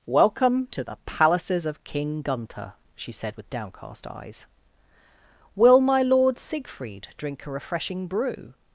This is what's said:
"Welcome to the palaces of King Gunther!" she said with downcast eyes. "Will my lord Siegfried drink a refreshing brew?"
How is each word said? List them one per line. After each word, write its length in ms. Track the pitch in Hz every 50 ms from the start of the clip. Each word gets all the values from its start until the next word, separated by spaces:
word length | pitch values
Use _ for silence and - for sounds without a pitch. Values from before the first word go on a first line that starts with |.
| _
"Welcome 600 | - 123 143 180 214 - - 262 247 247 254 254 -
to 140 | - - 127
the 120 | - 107 _ _
palaces 600 | - - - 160 156 170 175 - - 185 175 160
of 160 | 156 147 _
King 400 | _ - - 143 147 147 151 156
Gunther!" 520 | 143 147 135 123 113 - - - 104 98 - _ _ _ _
she 160 | - - -
said 260 | 110 - - 110 -
with 140 | - 104 -
downcast 580 | - 117 107 95 - - - 104 - - -
eyes. 400 | - 104 107 107 - 107 - - _ _ _ _ _ _ _ _ _ _ _ _ _ _ _ _ _ _ _ _ _ _
"Will 260 | 190 220 247 254 269
my 220 | 262 262 269 262
lord 360 | 262 254 262 262 262 262 247 -
Siegfried 720 | - - 311 302 254 - - - 135 110 101 98 - - -
drink 300 | - 151 143 143 - -
a 40 | 151
refreshing 560 | 135 139 - - 175 160 - - 185 185 185
brew?" 460 | 170 185 208 262 262 - - - 123 127 _ _ _